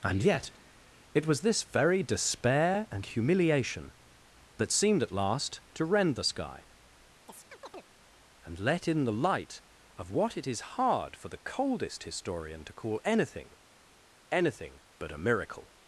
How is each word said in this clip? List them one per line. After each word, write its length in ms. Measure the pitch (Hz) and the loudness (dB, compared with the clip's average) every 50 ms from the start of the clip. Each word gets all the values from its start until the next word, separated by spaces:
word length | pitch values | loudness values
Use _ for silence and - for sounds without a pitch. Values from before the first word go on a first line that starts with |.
| - | 0
And 200 | 101 95 95 120 | 0 0 4 4
yet 280 | 202 180 - - - - - - - - - - - - - - - - | 4 4 2 -2 -8 -16 -18 -20 -20 -20 -20 -20 -20 -20 -20 -20 0 0
it 140 | 147 147 | 2 4
was 140 | 156 151 127 | 4 2 2
this 220 | 175 233 214 - - | 4 2 2 2 -2
very 400 | - - 110 135 170 185 196 156 | 0 2 4 4 4 4 2 0
despair 840 | - 104 92 - - - - - 120 131 147 160 175 190 208 214 - | 0 0 0 0 -2 -2 2 2 4 4 4 4 4 2 0 -2 -4
and 120 | - 101 98 | -6 -8 -8
humiliation 880 | - - 117 110 135 185 190 175 160 151 139 117 - - 87 69 71 - - - - - - - - - - - - - | -4 -2 0 2 4 4 4 4 4 4 2 2 -2 -6 -8 -10 -14 -16 -20 -20 -20 -20 -20 -20 -20 -20 -20 -20 -20 -2
that 140 | - 113 - | -2 0 0
seemed 300 | - - 202 208 214 165 | 2 4 4 4 4 4
at 100 | 113 - | 2 0
last 480 | 92 98 98 98 113 143 - - - - - - - | 0 0 2 2 0 0 -2 -6 -8 -12 -18 -20 -4
to 120 | - 160 | -4 0
rend 300 | 160 202 208 190 170 123 | 2 4 4 4 2 2
the 80 | 104 90 | 0 -2
sky, 380 | - - - 82 71 65 - - - - - - - - - - - - - - - 415 - - - 554 539 - - - - - - - - - - - - - - - - - | -2 -2 -4 -8 -8 -10 -14 -18 -20 -20 -20 -20 -20 -20 -20 -20 -20 -20 -20 -20 -20 -20 -20 -20 -20 -20 -18 -18 -16 -16 -18 -20 -20 -20 -20 -20 -20 -20 -20 -20 -20 -20 -20 -14
and 140 | - 87 82 | -14 -10 -2
let 300 | 98 123 165 175 - 170 | 0 0 0 0 0 0
in 160 | 160 156 139 | 2 2 2
the 80 | 117 | 2
light 480 | 107 107 147 185 180 117 82 - - - - - - - - - - | 2 2 2 2 0 0 -4 -8 -14 -18 -18 -20 -20 -20 -20 -20 -14
of 140 | - 92 90 | -12 -10 -2
what 260 | 101 147 202 226 - | 0 0 0 0 -2
it 100 | 170 131 | -6 -6
is 280 | 131 120 - - - - | -4 -6 -6 -8 -8 -4
hard 400 | - 254 254 175 110 78 71 - | 0 2 2 2 2 -2 -6 -10
for 140 | - - 87 | -14 -12 -12
the 80 | - - | -12 -10
coldest 640 | - - - - 277 277 254 180 101 80 - - | -12 -8 -4 -2 0 0 0 0 -2 -6 -6 -10
historian 600 | - 85 - - - 107 90 85 80 78 80 80 76 | -10 -10 -10 -8 -6 -6 -6 -6 -8 -10 -12 -12 -14
to 80 | - | -16
call 280 | - - - 113 107 107 - | -14 -8 -4 -4 -4 -2 0
anything 460 | 196 226 226 170 - - - 67 - - - - - - - - - - - - - - - - - | 2 2 2 2 0 -4 -14 -16 -16 -20 -20 -20 -20 -20 -20 -20 -20 -20 -20 -20 -20 -20 -20 -6 -2
anything 480 | 156 175 180 151 - - - 67 - - - - - - | 0 2 2 2 0 -4 -14 -14 -14 -20 -20 -20 -12 -12
but 120 | 82 78 | -10 -10
a 60 | 80 | -8
miracle. 540 | 73 87 117 120 101 82 - - - - - - - - | -2 2 2 2 2 0 -6 -10 -14 -16 -18 -20 -20 -20